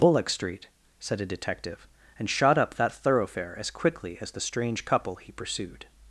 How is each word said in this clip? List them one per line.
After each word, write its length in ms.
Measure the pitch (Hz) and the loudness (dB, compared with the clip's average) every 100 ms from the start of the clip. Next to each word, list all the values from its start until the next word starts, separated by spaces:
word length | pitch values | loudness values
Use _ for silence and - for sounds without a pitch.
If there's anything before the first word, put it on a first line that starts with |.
"Bullock 300 | 170 147 92 | 6 6 0
Street," 360 | - 92 92 - _ _ _ | -4 -6 -8 -16 _ _ _
said 220 | - 101 | -6 -4
a 60 | 95 | -4
detective, 600 | 95 - 90 87 - - _ - - | -6 -6 -6 -8 -12 -18 _ -20 -8
and 100 | 107 | -4
shot 300 | - 135 151 | 4 4 6
up 160 | 123 | 2
that 180 | - 117 | 0 -2
thoroughfare 640 | - 139 127 95 101 87 | 2 2 2 2 -4 -8
as 140 | 85 107 | -8 -10
quickly 480 | - 165 160 90 87 | 0 0 0 -10 -10
as 120 | 110 | -10
the 80 | - | -6
strange 440 | - 123 120 113 | -4 -2 -2 -4
couple 340 | - 127 104 90 | 2 0 0 -8
he 140 | - | -14
pursued. 540 | - - - 90 - - _ - | -10 -8 -6 -8 -12 -20 _ -20